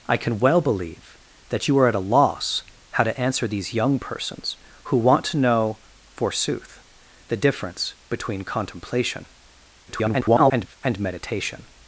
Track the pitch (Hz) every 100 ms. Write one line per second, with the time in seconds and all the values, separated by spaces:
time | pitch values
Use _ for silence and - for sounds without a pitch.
0 | - 127 - 110 127 170 147 101 85 82
1 | - - - - - 113 - 139 127 104
2 | 95 127 127 - - - - - - -
3 | 113 113 127 - 113 101 90 113 123 135
4 | - - - - - - - - - 131
5 | 120 127 - 151 127 117 110 110 - -
6 | - - 107 - - 120 - - - -
7 | - - - 107 143 - 90 87 - -
8 | _ 117 - 98 95 117 98 - - 123
9 | 117 - - - - - - - - -
10 | 110 107 - 117 143 131 113 - 135 98
11 | 98 90 - 104 - - - -